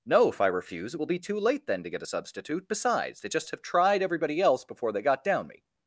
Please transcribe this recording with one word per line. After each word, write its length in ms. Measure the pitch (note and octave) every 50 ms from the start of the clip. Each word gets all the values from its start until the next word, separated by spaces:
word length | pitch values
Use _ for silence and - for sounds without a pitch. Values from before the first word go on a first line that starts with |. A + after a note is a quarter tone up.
| _
"No; 240 | A2+ D3+ A3 A#3+ D3
if 120 | - -
I 60 | G2+
refuse, 460 | F#2+ F2+ F2+ - - F#2 E2 F2+ A2+ D#3+
it 60 |
will 80 | D#3 D3+
be 140 | D#3 F3+ F3
too 200 | F3+ - G#3 G#3
late 260 | G3+ A#3 D4 C4+ _
then 180 | - G2+ F#2 E2+
to 60 | F2
get 120 | F2 E2
a 60 | -
substitute. 640 | - - F2 - - - G2 - - - G2 -
Besides, 520 | _ - - - B3 A3+ C#3+ D2 B1+ B1 -
they 80 | -
just 220 | G3+ - D#3+ - -
have 120 | - -
tried 400 | - - - F3 F3+ G3+ G3+ G3
everybody 380 | F#3+ F3+ F3 D#3 D#3+ D3 D3 E3
else 240 | G3 E3+ C3 B2+ -
before 280 | - G#2+ _ B2 A2+
they 100 | G#2 G2
got 220 | G#2 C#3+ C3+ - _
down 240 | G3 F#3 C3+ F2
me... 160 | D2 - _ _ _ _ _ _